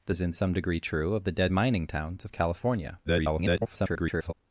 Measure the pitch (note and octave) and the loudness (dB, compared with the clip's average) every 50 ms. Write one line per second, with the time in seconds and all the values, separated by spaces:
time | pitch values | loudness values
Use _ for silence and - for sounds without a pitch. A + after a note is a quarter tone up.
0 | _ - F#2 F2 F2+ F2 E2 - G2+ F#2 F2 F#2 F2 F2+ E2+ E2 - - - D#2 | _ -2 -2 0 0 0 0 0 0 2 2 0 0 0 -2 -2 -2 -2 -2 0
1 | D#2 F2 G#2+ G#2+ F#2+ G2 E2 F#2+ F#2 F2+ F#2 F#2 A2 C3 A#2+ F#2 D#2+ - - D#2 | 0 0 0 0 -2 -2 0 2 2 4 4 2 4 2 2 0 -2 -2 -4 -4
2 | D#2 D#2 F2+ F#2 - - - - F2 E2+ F2 - - B2 B2+ G#2 D#2 F2 E2+ - | -4 -4 -8 -8 -10 -12 -2 0 0 0 0 0 -2 -2 -2 -2 -4 -8 -10 -8
3 | _ - E2+ E2 D#2 D2+ D#2 D#2+ F2 F2 F2 - - - - G2+ G2 - E2+ D#2+ | _ 0 2 2 2 2 2 2 2 2 2 2 0 -4 -2 -2 0 0 0 0
4 | E2+ D#2+ - - - - E2 _ _ _ | 0 0 0 -2 -2 -4 -10 _ _ _